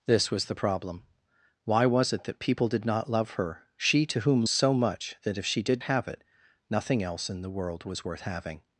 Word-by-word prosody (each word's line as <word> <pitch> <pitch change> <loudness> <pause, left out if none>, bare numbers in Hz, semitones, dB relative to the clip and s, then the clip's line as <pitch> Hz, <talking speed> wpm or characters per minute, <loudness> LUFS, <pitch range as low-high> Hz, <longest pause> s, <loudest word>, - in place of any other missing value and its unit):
This - - +4
was - - 0
the - - -5
problem: 95 -3 -3 0.6
Why 110 +2 +4
was 125 +1 +4
it - - -3
that - - -8
people 125 -2 +1
did 115 -1 -2
not 110 0 -1
love 110 -1 0
her? 85 -5 -5
she 150 +1 +5
to - - -1
whom 135 -5 +4
so 135 0 +5
much 120 -8 -1
that 105 -2 -3
if 100 - -6
she 115 - +1
did 125 +4 0
have 130 -2 0
it, - - -10 0.5
nothing 130 -6 0
else 85 -2 -4
in 95 -2 -8
the 95 - -8
world 90 -3 -6
was 95 -2 -7
worth - - -7
having. 80 -1 -8
110 Hz, 220 wpm, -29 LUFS, 95-125 Hz, 0.6 s, she